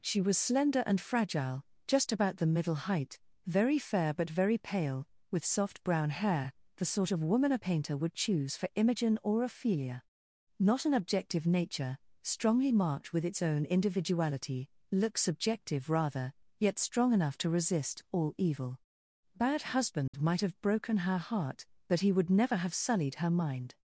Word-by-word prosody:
She 210 - 0
was 195 -1 +3
slender 270 +2 +3
and 200 -2 +2
fragile, 155 - -2 0.2
just 275 -2 +3
about 205 -4 +1
the 165 - +1
middle 165 +1 +1
height, 150 -2 -3 0.3
very 205 - +3
fair 180 - 0
but 170 +2 -2
very 190 +7 +2
pale, 150 -10 -3 0.2
with 180 -7 -2
soft 200 -1 0
brown 160 -4 +1
hair, 150 -5 -1 0.2
the 185 - -2
sort 190 +3 0
of 180 -4 0
woman 240 - +3
a 260 - +2
painter 160 -8 -2
would 165 +3 -2
choose 150 -10 0
for 185 - -4
Imogen 225 0 +3
or 215 +3 +1
Ophelia; 150 - -3 0.5
not 220 +9 +3
an 300 - +3
objective 190 - 0
nature, 170 -7 0 0.3
strongly 245 +4 +2
marked 175 - +1
with 165 0 -1
its 175 +2 -3
own 150 -3 +1
individuality; 165 -8 -1 0.2
look 210 +3 +1
subjective 170 - 0
rather, 145 -5 -1 0.3
yet 205 -3 +2
strong 245 0 +3
enough 155 -10 +2
to 170 - 0
resist 170 -3 0
all 160 -5 0
evil. 135 -8 -2 0.6
bad 265 +9 +1
husband 150 - -2
might 170 +3 +2
have 195 -5 -2
broken 215 +2 +1
her 185 0 0
heart, 175 - -4 0.2
but 175 -2 +2
he 200 +1 +4
would 190 -2 +2
never 230 +6 +4
have 185 -1 -3
sullied 175 - 0
her 170 +2 -1
mind." 140 -7 -2
180 Hz, 165 wpm, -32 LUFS, 155-215 Hz, 0.6 s, he